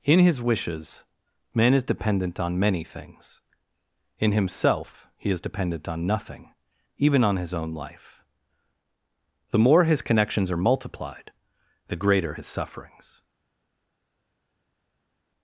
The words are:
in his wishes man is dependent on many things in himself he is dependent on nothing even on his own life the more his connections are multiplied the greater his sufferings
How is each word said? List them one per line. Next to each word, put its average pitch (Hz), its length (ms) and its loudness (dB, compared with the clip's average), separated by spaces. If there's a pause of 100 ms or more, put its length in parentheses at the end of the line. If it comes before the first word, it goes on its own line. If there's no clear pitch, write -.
in 156 140 4
his 175 240 4
wishes 90 640 -4 (500)
man 120 220 4
is 131 80 2
dependent 98 560 -2
on 87 180 -2
many 95 260 0
things - 560 -16 (760)
in 107 140 2
himself 101 840 -2
he - 140 -4
is 92 100 0
dependent 87 480 -4
on 85 200 -4
nothing - 480 -6 (420)
even 139 260 2
on 101 140 2
his 87 160 -4
own 80 220 -4
life - 480 -14 (1300)
the 110 100 2
more 147 220 6
his 160 180 2
connections 107 480 0
are 90 80 -2
multiplied 87 720 -2 (580)
the 87 140 -6
greater 95 320 2
his 78 140 -12
sufferings - 760 -12 (2250)